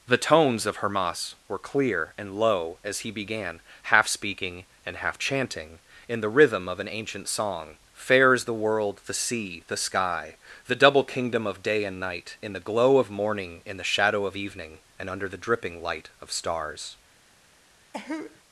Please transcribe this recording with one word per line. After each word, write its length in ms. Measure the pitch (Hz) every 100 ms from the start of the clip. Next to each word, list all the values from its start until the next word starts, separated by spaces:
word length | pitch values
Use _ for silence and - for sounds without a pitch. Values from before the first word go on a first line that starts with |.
| -
The 100 | 120
tones 480 | - 156 147 110
of 120 | 101 -
Hermas 580 | 104 101 87 85 - - _
were 120 | 98
clear 560 | - 143 135 90 80 -
and 180 | 101
low 440 | 98 113 95 82 90
as 180 | 104 95
he 100 | 117
began, 500 | 107 101 110 92 82 - -
half 240 | - 110 -
speaking 580 | - 104 95 92 90 - _
and 140 | - 90
half 220 | 90 -
chanting, 580 | - 139 127 87 80 82 _ - -
in 140 | 117
the 80 | 107
rhythm 380 | 123 143 104 92
of 120 | 90
an 80 | 101
ancient 420 | 104 107 101 -
song: 480 | - 107 85 78 78 _
"Fair 400 | - - 131 131
is 120 | 123
the 80 | -
world, 500 | 113 107 110 104 95
the 80 | -
sea, 500 | - - 120 98 82 -
the 100 | 104
sky, 600 | - 98 92 85 78 - - -
the 160 | - 123
double 220 | 139 139
kingdom 420 | 131 135 123 117
of 160 | 107 92
day 220 | 107 107
and 160 | 101 92
night, 380 | 92 87 - -
in 120 | 107
the 140 | 95 95
glow 300 | 110 127 135
of 140 | 110
morning, 500 | 101 104 104 90 82
in 140 | - 95
the 60 |
shadow 420 | 87 - 101 107
of 100 | 98
evening, 440 | 101 101 95 80 80 _ -
and 100 | 95
under 220 | 95 95
the 80 | 92
dripping 460 | - 98 92 85
light 260 | 85 80 - _
of 120 | -
stars. 680 | - 92 82 76 76 - - _ _ _ _ _ _ _ _ _ - 220 311 - - _